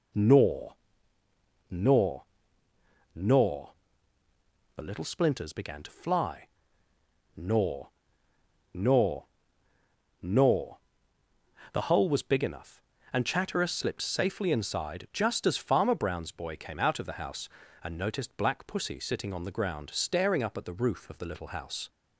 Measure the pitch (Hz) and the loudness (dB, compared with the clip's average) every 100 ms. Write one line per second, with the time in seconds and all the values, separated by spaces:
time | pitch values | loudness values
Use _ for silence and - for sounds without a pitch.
0 | _ 104 104 139 104 69 - - _ _ | _ 2 8 8 8 2 -10 -18 _ _
1 | _ _ _ _ _ _ _ 90 110 135 | _ _ _ _ _ _ _ 0 4 6
2 | 95 67 _ _ _ _ _ _ _ _ | 4 -2 _ _ _ _ _ _ _ _
3 | _ 85 98 135 104 71 - _ _ _ | _ -4 4 6 4 0 -10 _ _ _
4 | _ _ _ _ _ _ _ - 78 107 | _ _ _ _ _ _ _ -12 -10 -8
5 | 156 - 165 135 80 - - 73 73 - | -8 0 0 2 -6 -8 -10 -12 -14 -10
6 | - 180 101 71 - _ _ _ _ _ | -2 0 0 -6 -18 _ _ _ _ _
7 | _ _ _ - 87 110 92 69 65 _ | _ _ _ -10 2 2 2 -2 -10 _
8 | _ _ _ _ _ _ _ 87 107 131 | _ _ _ _ _ _ _ -2 4 4
9 | 98 71 - _ _ _ _ _ _ _ | 4 -2 -12 _ _ _ _ _ _ _
10 | _ _ 87 110 135 95 67 - _ _ | _ _ 0 4 6 4 -2 -14 _ _
11 | _ _ _ _ _ - - - - 180 | _ _ _ _ _ -20 -6 -6 2 2
12 | 190 143 - 135 123 71 - - _ _ | 4 0 0 0 0 -6 -18 -20 _ _
13 | - 127 120 175 185 175 175 - 110 - | -4 -2 0 -2 -2 -2 -2 -2 -4 -4
14 | - - 185 - 190 127 98 90 76 85 | -6 -2 -2 -2 0 0 0 -4 -6 -10
15 | 104 - 220 - 185 - - 139 220 214 | -12 -2 -2 2 0 -2 0 2 2 0
16 | 98 87 82 - 82 80 - 80 135 156 | -2 -2 -8 -10 -10 -10 -10 -2 0 0
17 | 87 80 73 - - - - - 87 85 | -8 -8 -8 -10 -14 -16 -20 -12 -10 -4
18 | 101 123 123 - 110 143 - 202 - 64 | -4 -4 -8 -2 -2 -2 -8 -8 -6 -8
19 | - 120 101 90 90 101 98 78 71 - | -6 -4 -4 -6 -6 -2 -2 -4 -8 -6
20 | - 175 196 175 113 - - 90 123 90 | -2 0 2 0 -2 -4 -8 -2 -2 -2
21 | - - 85 82 76 85 67 - - _ | -10 -10 -8 -8 -8 -10 -8 -10 -10 _
22 | _ | _